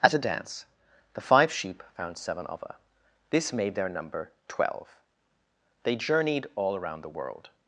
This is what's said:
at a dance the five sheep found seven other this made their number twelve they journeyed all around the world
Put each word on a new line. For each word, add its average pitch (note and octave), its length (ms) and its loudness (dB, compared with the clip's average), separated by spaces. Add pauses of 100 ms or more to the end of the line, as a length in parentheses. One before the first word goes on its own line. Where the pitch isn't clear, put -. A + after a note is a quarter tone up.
at - 120 8
a - 20 2
dance - 480 -4 (480)
the G#2+ 80 -8
five D3 300 8
sheep F#2 320 -8 (120)
found F2 220 -8
seven E2+ 320 -6
other - 260 -10 (540)
this D#3+ 240 0
made G2+ 220 -2
their F#2+ 140 0
number D#2+ 420 -8 (160)
twelve - 400 -2 (960)
they B2 120 2
journeyed D3+ 600 0
all G2 200 0
around D#2+ 260 -6
the D#2 80 -12
world C#2 420 -10 (180)